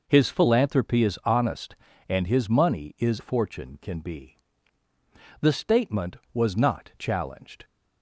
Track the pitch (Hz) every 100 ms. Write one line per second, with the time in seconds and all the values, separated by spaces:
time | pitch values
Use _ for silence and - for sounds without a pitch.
0 | _ 143 131 - 151 117 143 139 - 120
1 | 110 - - 117 120 78 - - _ _
2 | - 95 87 131 104 120 170 90 76 -
3 | 117 107 - 123 107 - 67 71 - 85
4 | 85 78 67 _ _ _ _ _ _ _
5 | _ _ - - 151 139 - 233 226 104
6 | 87 - _ 117 113 95 135 98 - _
7 | - 95 71 64 - - - _ _ _